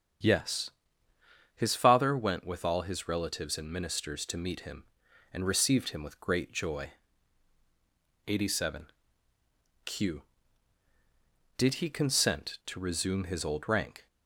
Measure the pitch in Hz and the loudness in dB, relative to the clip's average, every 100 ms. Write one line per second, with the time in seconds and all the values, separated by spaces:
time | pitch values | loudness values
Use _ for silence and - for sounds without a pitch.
0 | _ _ 104 90 - - - _ _ _ | _ _ 4 4 2 -6 -6 _ _ _
1 | _ _ - - _ - 113 - 123 123 | _ _ -20 -20 _ -4 -2 6 8 8
2 | 139 143 107 87 87 87 87 87 87 90 | 6 2 0 -2 -4 -2 0 0 0 -6
3 | - 85 82 - - - 78 87 85 - | -2 -2 -2 -4 -4 -4 -4 -6 -4 -4
4 | - 73 - 87 90 85 78 65 - _ | -6 -8 -6 -4 -4 -4 -8 -12 -16 _
5 | _ - _ 101 92 95 - 131 - 80 | _ -20 _ -2 0 2 4 2 2 -8
6 | 78 - - 90 - - 87 73 69 - | -10 -8 0 0 0 -4 -4 -4 -6 -12
7 | _ _ _ _ _ _ _ _ _ _ | _ _ _ _ _ _ _ _ _ _
8 | _ _ - 101 98 - 80 73 80 _ | _ _ -4 0 0 0 -2 -4 -16 _
9 | _ _ _ _ _ _ _ _ - - | _ _ _ _ _ _ _ _ -12 -2
10 | 101 73 - _ _ _ _ _ _ _ | -2 -2 -14 _ _ _ _ _ _ _
11 | _ _ _ _ _ - 127 - 165 - | _ _ _ _ _ 0 2 2 -6 0
12 | 143 - - 76 - - - - 92 82 | 2 4 2 0 -6 -12 -12 -6 -4 -2
13 | 95 95 90 87 80 76 - 107 62 - | 0 0 -2 -4 -2 -4 0 0 0 -12
14 | _ _ | _ _